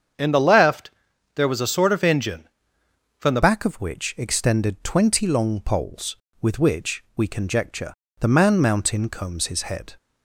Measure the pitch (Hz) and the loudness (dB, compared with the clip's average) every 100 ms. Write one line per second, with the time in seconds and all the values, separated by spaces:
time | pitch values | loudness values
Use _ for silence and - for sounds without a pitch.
0 | _ - 147 147 143 214 156 - - _ | _ -4 0 2 6 6 4 0 -16 _
1 | _ _ _ - 143 120 120 - 190 202 | _ _ _ -2 -2 0 -4 0 0 2
2 | 175 156 113 80 _ _ _ _ _ _ | 2 0 -2 -8 _ _ _ _ _ _
3 | _ _ 147 123 170 214 208 - 90 71 | _ _ -2 2 2 2 -4 -6 -8 -6
4 | - - 117 - 123 113 107 95 - 170 | -10 -8 -6 0 2 2 0 -4 -2 2
5 | 220 - 196 131 110 107 - 95 55 - | 2 0 0 0 0 -2 -2 -2 -4 -10
6 | - - _ _ 113 110 151 85 - - | -12 -12 _ _ -4 2 0 0 -8 -10
7 | _ - 107 - 95 117 - - 90 - | _ -4 -4 -2 -2 -2 -4 -10 -14 -14
8 | _ _ 113 139 202 202 127 104 - 104 | _ _ 2 4 4 4 2 2 0 -2
9 | 113 - 92 85 - 85 - 95 - - | -4 -6 -10 -6 -6 -6 -6 -10 -10 -20
10 | _ _ | _ _